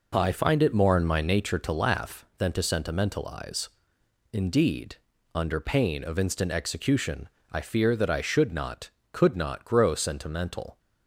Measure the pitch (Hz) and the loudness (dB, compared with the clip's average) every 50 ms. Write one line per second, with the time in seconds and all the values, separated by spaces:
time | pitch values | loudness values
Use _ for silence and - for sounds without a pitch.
0 | _ _ - 95 90 95 92 - - - 156 151 156 143 - 101 98 98 92 87 | _ _ 0 2 2 2 0 2 2 2 4 4 4 4 4 4 6 6 6 6
1 | 85 82 80 78 78 82 95 104 104 - - 85 - - 80 78 101 127 110 - | 4 4 2 2 2 2 2 2 2 0 -4 -2 -2 -2 -2 0 2 0 0 0
2 | - - - - - _ _ _ 101 90 82 - 90 - - 82 78 - 80 90 | -2 -10 -14 -20 -20 _ _ _ -2 -2 0 -2 -2 0 -2 -2 -2 -2 -2 0
3 | 104 98 - - - - 64 - - - - - - - _ _ _ _ _ _ | -2 0 -2 -6 -8 -8 -10 -12 -12 -8 -8 -8 -8 -8 _ _ _ _ _ _
4 | _ _ _ _ _ _ - 104 95 90 82 139 165 135 76 60 57 - - _ | _ _ _ _ _ _ -4 -2 -2 0 2 2 2 2 0 -2 -8 -12 -16 _
5 | _ _ _ _ _ _ _ 82 82 80 78 78 - - - 139 127 90 76 71 | _ _ _ _ _ _ _ -2 -2 0 -2 -4 -4 0 0 0 2 0 -2 -4
6 | - 82 80 92 95 92 - - 98 85 78 85 - - - - - - 139 131 | -6 -4 -2 0 0 0 0 -2 -2 -2 -2 -4 -4 -6 -10 -4 0 0 0 0
7 | - - 73 67 67 - _ _ _ _ - 80 - - - 113 110 113 120 107 | 0 -4 -6 -8 -10 -16 _ _ _ _ -8 -8 -8 -4 -2 2 2 2 2 2
8 | 107 85 80 - - - - 151 156 113 85 78 69 64 60 _ - - _ _ | 0 0 0 -2 -2 0 2 2 2 2 0 -6 -6 -6 -8 _ -16 -20 _ _
9 | _ _ - - 175 180 - 87 78 69 62 - _ - 117 120 113 87 76 - | _ _ 0 2 2 2 2 0 -4 -4 -4 -8 _ 0 4 4 4 4 2 0
10 | - - 76 73 - - 78 85 90 87 - - - - - _ _ _ _ _ | -4 -4 -6 -6 -8 -8 -4 -4 -4 -4 -6 -10 -10 -12 -16 _ _ _ _ _
11 | _ | _